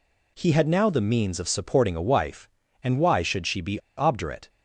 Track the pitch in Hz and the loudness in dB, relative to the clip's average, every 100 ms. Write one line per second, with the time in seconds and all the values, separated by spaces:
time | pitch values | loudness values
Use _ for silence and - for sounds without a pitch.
0 | _ _ _ - 180 151 151 175 220 147 | _ _ _ -2 2 4 2 2 2 2
1 | 104 120 101 87 87 - 87 139 110 82 | 0 0 0 -4 -4 -6 0 2 2 0
2 | 92 131 73 - - _ _ _ 127 127 | 0 0 0 -10 -20 _ _ _ -2 2
3 | 175 110 87 98 87 95 87 104 _ - | 2 2 0 -4 -4 -6 -4 -6 _ -2
4 | 151 120 80 62 - _ | -2 0 -8 -8 -16 _